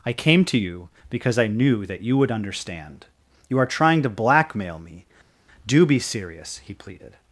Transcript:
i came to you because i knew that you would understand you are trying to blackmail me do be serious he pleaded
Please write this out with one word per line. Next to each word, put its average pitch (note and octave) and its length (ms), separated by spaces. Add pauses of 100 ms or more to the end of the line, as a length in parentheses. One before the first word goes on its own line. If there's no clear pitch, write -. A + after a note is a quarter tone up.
i A#2+ 80
came E3 320
to - 120
you F2 320 (200)
because A#2+ 280
i A#2 100
knew A2 380
that F#2 160
you B2 160
would C3+ 140
understand F2+ 720 (440)
you C3 100
are B2+ 80
trying D#3+ 340
to C3+ 80
blackmail A2 720
me E2 260 (600)
do C#3+ 200
be C3+ 140
serious E2+ 680
he G2+ 80
pleaded - 420 (160)